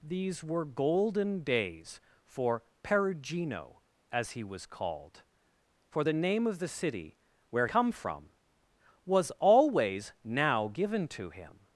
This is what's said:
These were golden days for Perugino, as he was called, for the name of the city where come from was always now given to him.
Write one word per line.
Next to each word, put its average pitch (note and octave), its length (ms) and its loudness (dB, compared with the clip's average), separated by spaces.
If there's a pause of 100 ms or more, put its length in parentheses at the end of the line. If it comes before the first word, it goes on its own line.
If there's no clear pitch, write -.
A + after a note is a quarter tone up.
These F#3 420 -6
were D#3+ 220 -2
golden F#3 760 0
days G2 580 -2 (240)
for A#2+ 380 -2 (180)
Perugino, D#3 1000 -2 (300)
as A#2+ 200 -2
he A#2+ 120 -8
was G2 220 -10
called, D#2+ 580 -8 (640)
for D3+ 140 -2
the D3+ 120 2
name F#3+ 340 0
of G3 120 -2
the E3+ 100 -6
city G#2+ 480 -6 (320)
where A#2+ 180 2
come A#3+ 240 2
from D#2 380 -8 (760)
was F#3 280 2
always F3 800 6 (120)
now A#2 440 2
given F#3+ 400 -2
to F#2 220 -8
him. E2+ 360 -18 (100)